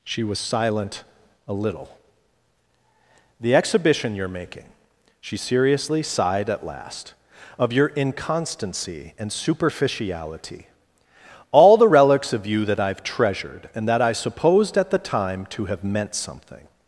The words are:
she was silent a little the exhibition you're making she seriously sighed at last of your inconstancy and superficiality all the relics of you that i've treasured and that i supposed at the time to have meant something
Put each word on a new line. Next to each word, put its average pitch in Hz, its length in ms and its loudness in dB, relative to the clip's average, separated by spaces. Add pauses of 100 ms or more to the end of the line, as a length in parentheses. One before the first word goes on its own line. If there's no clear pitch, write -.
she - 200 -6
was 104 160 -4
silent 107 640 -2 (440)
a 107 60 -6
little 104 460 -6 (1400)
the 120 160 2
exhibition 160 600 2
you're 98 120 -6
making 90 380 -12 (540)
she - 180 -10
seriously 139 640 0
sighed 101 480 -2
at 104 160 -6
last - 480 -14 (460)
of 120 120 2
your 143 240 2
inconstancy 127 1200 -6
and 104 120 -8
superficiality 92 1400 -4 (840)
all 185 260 10
the 220 120 6
relics 139 460 6
of 104 140 -4
you 107 180 0
that 101 140 0
i've 98 240 -4
treasured - 720 -4
and 110 140 -4
that 117 120 2
i 117 120 2
supposed 175 640 2
at 190 140 0
the 190 80 0
time 95 480 -4
to - 180 -8
have 95 180 -6
meant 101 320 -4
something - 540 -12 (200)